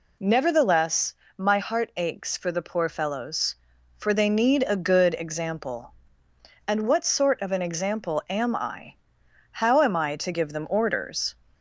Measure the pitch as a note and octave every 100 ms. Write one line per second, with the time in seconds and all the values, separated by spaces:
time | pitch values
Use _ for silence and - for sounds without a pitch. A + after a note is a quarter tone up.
0 | _ _ G3 A#3 D4+ D#4 A3+ E3 D#3+ -
1 | - _ _ - G3 G3+ G3 A3+ A#3 -
2 | E3+ - - - F3+ E3+ E3 F3 E3 -
3 | D3+ C#3 B2 - - - _ _ _ _
4 | G#3 G#3 G#3 G#3+ B3 C#4 B3+ G3+ E3+ F#3
5 | F3+ - E3 D#3+ E3 D#3+ C#3 A#2+ B2 -
6 | _ _ _ _ - _ - G#3+ G#3+ E4
7 | - - C#4 C4 F#3+ F#3+ F3 E3 F#3+ A3
8 | F3 D3+ - G3 A#3+ A3+ A#2 F#2 D2 _
9 | _ _ _ _ _ - A3+ C4+ C4+ F3
10 | D3+ D3+ - E3+ D3+ D3+ D#3 G3+ A3+ G2+
11 | - - - - _ _